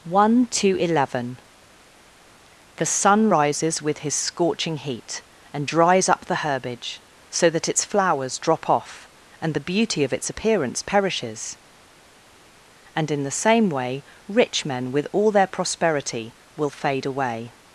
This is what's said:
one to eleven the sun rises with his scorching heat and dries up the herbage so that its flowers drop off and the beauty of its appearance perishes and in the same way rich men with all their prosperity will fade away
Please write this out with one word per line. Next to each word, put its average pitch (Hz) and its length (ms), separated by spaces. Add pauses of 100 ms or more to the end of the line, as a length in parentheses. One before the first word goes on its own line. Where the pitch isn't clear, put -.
one 214 440
to 190 300
eleven 131 600 (1400)
the 160 100
sun 208 420
rises 160 560
with 147 160
his 147 160
scorching - 600
heat 127 460 (300)
and 147 140
dries 175 420
up - 200
the 170 180
herbage 131 560 (300)
so - 180
that 160 180
its - 160
flowers 160 540
drop - 320
off - 400 (320)
and 160 140
the 143 120
beauty 185 360
of 131 100
its - 160
appearance 196 560
perishes 165 760 (1400)
and 156 140
in 143 140
the 139 80
same 220 360
way 135 360 (240)
rich - 360
men 127 280
with 143 200
all 208 200
their 196 160
prosperity 143 880 (200)
will 147 140
fade 139 380
away 120 480 (180)